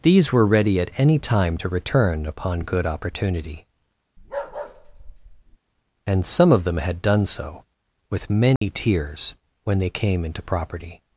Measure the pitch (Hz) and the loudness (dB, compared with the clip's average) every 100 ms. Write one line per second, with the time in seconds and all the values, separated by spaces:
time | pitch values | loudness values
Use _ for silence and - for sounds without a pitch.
0 | 160 190 156 123 107 107 107 92 87 - | 6 4 4 4 4 4 4 0 -2 2
1 | 143 156 - 110 87 82 92 90 - 139 | 2 2 2 0 2 -2 -4 -6 0 2
2 | 101 78 78 - 95 87 80 92 85 76 | 2 0 -6 -6 -6 -4 -4 -2 -2 -6
3 | 87 - 98 87 78 78 _ _ _ _ | -8 -4 -2 -2 -6 -14 _ _ _ _
4 | _ - - 571 - - - - - - | _ -20 -12 -10 -10 -12 -14 -18 -20 -20
5 | - - - - _ _ _ _ _ _ | -20 -20 -20 -20 _ _ _ _ _ _
6 | - 95 90 - 175 117 87 82 87 85 | -2 0 2 4 6 4 2 -4 -4 -2
7 | 104 104 98 - 76 78 _ _ _ _ | 0 2 0 -4 -8 -14 _ _ _ _
8 | _ 98 - 104 123 131 101 - 117 90 | _ -8 -2 2 2 2 0 -2 0 0
9 | 71 76 - - _ _ - 98 90 - | -2 -10 -12 -14 _ _ -2 0 0 -2
10 | 104 92 82 - - 90 80 82 80 - | -2 0 -4 -8 -6 -4 -4 -10 -14 -20
11 | _ | _